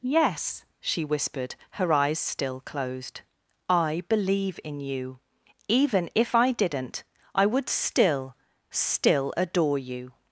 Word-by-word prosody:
"Yes," 310 +6 +1
she 165 - -1
whispered, 145 -3 -2 0.2
her 185 -4 -1
eyes 150 +1 +3
still 130 -2 -3
closed. 130 -3 -6 0.5
"I 170 -1 +2
believe 195 -3 0
in 150 -2 -7
you. 130 -2 -6 0.5
Even 220 -7 +3
if 235 +1 +3
I 240 +2 +6
didn't, 150 - -2 0.3
I 195 +1 +5
would 255 +5 0
still 135 -7 +2 0.3
still 140 0 +2
adore 170 -5 +1
you." 125 -1 -9
155 Hz, 120 wpm, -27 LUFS, 135-195 Hz, 0.5 s, I